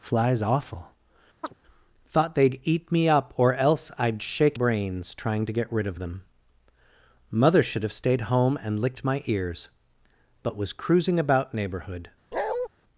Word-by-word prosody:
Flies 120 Hz, 0 st, +1 dB
awful. 115 Hz, -5 st, -2 dB, 1.1 s
Thought 160 Hz, 0 st, +1 dB
they'd 135 Hz, -1 st, +4 dB
eat 165 Hz, +1 st, -1 dB
me 165 Hz, -1 st, +3 dB
up, 145 Hz, -3 st, +3 dB
or 125 Hz, +1 st, +5 dB
else 155 Hz, +4 st, +2 dB
I'd 115 Hz, -3 st, -1 dB
shake 150 Hz, +3 st, +2 dB
brains 100 Hz, -7 st, -1 dB
trying 110 Hz, -1 st, -3 dB
to 110 Hz, -, -5 dB
get 115 Hz, 0 st, -3 dB
rid 110 Hz, -2 st, -1 dB
of 90 Hz, -3 st, -7 dB
them. 90 Hz, +1 st, -9 dB, 1.1 s
Mother 130 Hz, +9 st, +6 dB
should 115 Hz, -, -4 dB
have 110 Hz, -1 st, -3 dB
stayed 125 Hz, +3 st, 0 dB
home 125 Hz, +5 st, +2 dB
and 105 Hz, -1 st, -3 dB
licked 130 Hz, 0 st, -3 dB
my 135 Hz, +1 st, -1 dB
ears, 90 Hz, -6 st, -3 dB, 0.7 s
but -, -, -4 dB
was 100 Hz, -2 st, -4 dB
cruising 175 Hz, 0 st, +2 dB
about 135 Hz, -5 st, +1 dB
neighborhood. 95 Hz, -4 st, -7 dB
120 Hz, 150 wpm, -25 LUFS, 105-140 Hz, 1.1 s, Mother